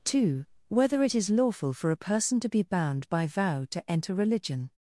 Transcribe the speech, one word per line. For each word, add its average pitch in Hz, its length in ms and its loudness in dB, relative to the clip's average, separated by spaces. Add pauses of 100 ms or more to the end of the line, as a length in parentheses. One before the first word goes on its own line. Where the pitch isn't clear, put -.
Two, 160 420 0 (220)
Whether 269 360 2
it 269 100 2
is 202 160 0
lawful 214 440 2
for 160 180 0
a 160 60 0
person 220 460 -2
to 233 80 -4
be 214 120 2
bound 147 480 -2
by 165 180 0
vow 151 420 -2
to - 220 -6
enter 165 220 -2
religion? 185 560 -2 (240)